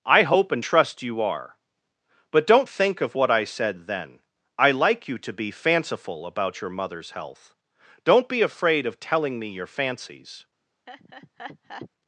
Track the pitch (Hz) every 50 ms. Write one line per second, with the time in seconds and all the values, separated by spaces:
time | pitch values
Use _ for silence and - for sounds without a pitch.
0 | _ 117 147 202 196 135 170 190 196 190 139 120 113 - - 165 147 - - -
1 | 131 120 113 110 110 101 82 71 62 - _ _ _ _ _ _ _ _ _ _
2 | _ _ _ _ _ _ - 156 151 - 220 262 262 - - - 196 196 185 -
3 | 147 120 - 131 131 123 120 110 107 - - - 117 107 98 87 85 92 101 92
4 | 82 67 62 _ _ _ _ _ _ _ _ - 131 143 135 131 156 196 240 233
5 | - - 127 107 - - 101 92 110 104 - - - 160 170 165 156 - 117 -
6 | - - 87 78 82 87 _ 104 98 92 90 - 107 92 92 92 95 90 87 82
7 | 80 - - 92 80 69 64 _ _ _ _ _ _ _ _ _ _ _ - _
8 | _ 160 185 247 247 _ 254 240 208 208 - - 185 165 160 147 123 117 104 _
9 | - - 160 160 151 139 127 117 110 107 98 92 90 - - - 139 131 123 -
10 | - - 73 65 65 - - - - _ _ _ _ _ _ _ _ - 262 269
11 | _ _ - - - _ _ _ 233 233 147 _ _ _ 202 - - - _ _
12 | _